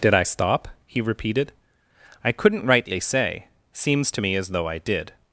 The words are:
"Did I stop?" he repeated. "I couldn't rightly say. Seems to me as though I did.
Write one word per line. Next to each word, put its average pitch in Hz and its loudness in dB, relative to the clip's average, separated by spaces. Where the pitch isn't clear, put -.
"Did 107 6
I 90 4
stop?" 95 0
he - -4
repeated. 110 -2
"I 117 2
couldn't - 2
rightly 117 2
say. 104 -2
Seems 143 -2
to - -4
me 98 0
as 95 -4
though 87 -2
I 82 -6
did. 82 -4